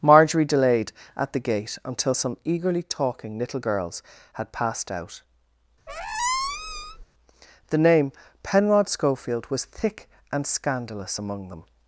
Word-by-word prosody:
Marjorie 155 +1 +9
delayed 125 -6 +4 0.2
at 140 0 -3
the 135 - -1
gate 110 -3 -3
until 130 +1 0
some 130 -1 -1
eagerly 175 +1 0
talking 125 -9 -4
little 125 +3 -4
girls 100 -7 -3 0.3
had - - -8
passed - - -3
out. - - -9 2.5
The 155 - +2
name 155 -4 +6 0.3
"Penrod 205 0 +4
Schofield" 130 -9 -1
was 135 -3 -2
thick 220 -1 -5 0.2
and 145 0 -2
scandalous 115 -9 -3
among 100 -2 -8
them. 80 -3 -15
135 Hz, 120 wpm, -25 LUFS, 115-155 Hz, 2.5 s, Marjorie